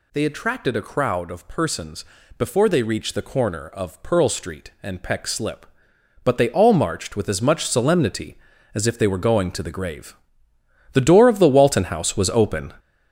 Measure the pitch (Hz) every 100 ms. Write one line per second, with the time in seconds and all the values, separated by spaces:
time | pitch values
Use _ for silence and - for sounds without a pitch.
0 | _ 143 151 - 220 254 139 113 - -
1 | 131 90 85 87 - - 160 - 78 76
2 | - _ _ - 120 196 214 160 110 110
3 | - - - 135 113 82 73 98 90 -
4 | - 175 131 - 90 76 - _ 101 90
5 | - 101 - - 104 - - _ _ _
6 | _ _ - - 120 170 226 190 92 82
7 | - 104 101 92 123 165 - 123 127 180
8 | 113 - 82 - _ _ _ 110 110 -
9 | 107 95 113 110 90 - 82 78 90 73
10 | - _ _ _ _ _ _ _ _ 135
11 | 135 185 247 208 170 135 139 107 90 82
12 | - - 95 113 104 78 69 - _ _
13 | _